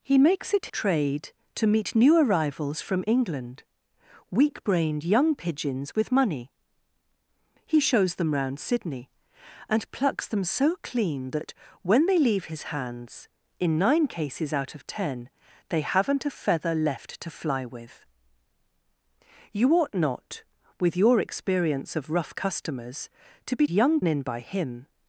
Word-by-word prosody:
He 275 0 +3
makes 345 +9 +4
it 405 - +1
trade 150 -7 -1 0.2
to 220 - +1
meet 215 +1 +1
new 270 +9 +7
arrivals 155 - +1
from 185 -1 -2
England 155 - -1 0.7
weak 280 +8 +2
brained 160 -6 0
young 265 - +4
pigeons 140 - -5
with 220 +3 0
money. 180 - +1 1.2
He 315 - +4
shows 210 - +3
them 160 -4 -1
round 135 0 -2
Sydney, 150 - -4 0.6
and 220 0 0
plucks 275 +1 -1
them 205 -3 -2
so 280 - +2
clean 150 - -3
that, 150 +2 -5 0.3
when 235 - +4
they 380 -2 +4
leave 215 - +2
his 160 -2 -8
hands, 120 -5 -8 0.3
in 165 -3 +1
nine 290 - +4
cases 155 - -5
out 140 -3 -2
of 145 -2 -16
ten, 135 - -5 0.4
they 160 -2 0
haven't 270 - +1
a 290 - -1
feather 165 - -1
left 155 -3 -3
to 170 - -7
fly 135 -6 -4
with. 115 -1 -15 1.4
You 255 +10 +3
ought 335 -8 +2
not, 155 -9 -3 0.4
with 175 -1 +1
your 225 +5 +6
experience 170 -8 -2
of 155 -2 -4
rough 165 -2 -2
customers, 140 -9 -5 0.3
to 255 - -2
be 295 +3 +3
young 270 - +4
in 150 -4 +1
by 120 -3 -5
him." 130 -4 -6
175 Hz, 145 wpm, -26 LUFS, 145-235 Hz, 1.4 s, new